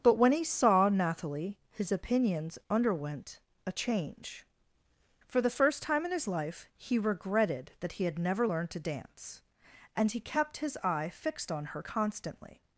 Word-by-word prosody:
But 235 -2 +9
when 250 +2 +8
he 310 +4 +2
saw 215 -11 +6
Nathalie, 170 -1 -1
his 210 -4 -5
opinions 190 -6 +1
underwent 175 - -1 0.3
a 185 - -3
change. 210 - -4 0.8
For 250 - +2
the 245 0 +2
first 280 +2 +3
time 305 +1 +1
in 355 - -3
his 325 - -2
life 165 -2 -4
he 245 -2 0
regretted 205 - 0
that 175 -1 -5
he 190 - -3
had 170 -1 -2
never 190 +7 +1
learned 170 -6 -1
to 175 - -7
dance, 150 -5 -8 0.5
and 220 -1 +3
he 235 - -4
kept 300 +6 -1
his 300 -3 -4
eye 160 -4 +1
fixed 315 - -5
on 150 -2 -4
her - - -8
constantly. 215 -2 -5
200 Hz, 165 wpm, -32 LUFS, 165-245 Hz, 0.8 s, But